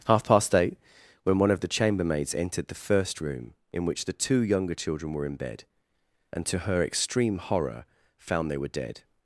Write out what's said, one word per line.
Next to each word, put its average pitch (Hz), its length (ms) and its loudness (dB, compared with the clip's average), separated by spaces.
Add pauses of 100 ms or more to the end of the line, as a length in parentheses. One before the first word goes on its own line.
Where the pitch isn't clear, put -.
Half 110 180 6
past 104 320 4
eight, 90 220 4 (460)
when 95 140 4
one 98 140 6
of 92 80 2
the - 80 -4
chambermaids 85 680 0
entered 87 360 -4
the - 60 -10
first - 460 0
room 65 320 -6 (180)
in 87 140 -2
which 85 200 -2
the 92 80 -4
two - 260 0
younger 98 340 0
children 78 400 -4
were 73 120 -2
in 71 100 -6
bed, 62 280 -8 (720)
and 82 140 -4
to 92 120 -2
her 90 240 0
extreme 113 540 0
horror 71 480 -2 (320)
found 80 320 -2
they 71 80 -2
were 69 100 -4
dead. 62 360 -8 (220)